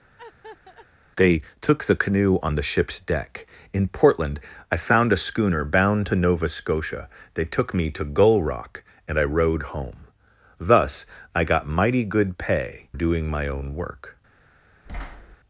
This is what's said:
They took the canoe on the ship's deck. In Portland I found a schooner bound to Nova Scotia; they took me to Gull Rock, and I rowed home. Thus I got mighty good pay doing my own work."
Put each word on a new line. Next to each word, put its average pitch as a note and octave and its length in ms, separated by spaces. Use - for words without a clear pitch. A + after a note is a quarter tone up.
They E2+ 240
took - 240
the G2 100
canoe G2 480
on D2+ 120
the D2 60
ship's - 380
deck. - 480
In G2 140
Portland D#2 520
I - 60
found A2+ 360
a F#2 40
schooner F2+ 460
bound G2 440
to - 80
Nova F2 340
Scotia; - 580
they - 100
took - 280
me E2+ 180
to - 120
Gull G2 400
Rock, B1+ 400
and D#2 100
I D2+ 60
rowed D#2+ 480
home. C2+ 360
Thus F2+ 480
I E2+ 120
got D#2+ 220
mighty G#2+ 360
good G2 340
pay - 540
doing E2 380
my D2+ 180
own C#2 280
work." - 420